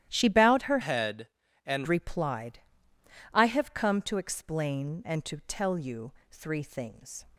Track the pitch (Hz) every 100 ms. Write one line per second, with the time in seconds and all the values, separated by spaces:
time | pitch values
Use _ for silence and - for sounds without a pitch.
0 | _ - 240 208 220 262 - 277 147 127
1 | 107 107 113 _ _ _ - 139 135 175
2 | - - 147 117 117 - _ _ _ _
3 | _ - - 214 233 254 - - 214 202
4 | - 202 - - - 156 147 139 143 165
5 | - 160 - 151 - - 190 180 131 117
6 | 120 - _ - 156 156 139 - 117 101
7 | - - -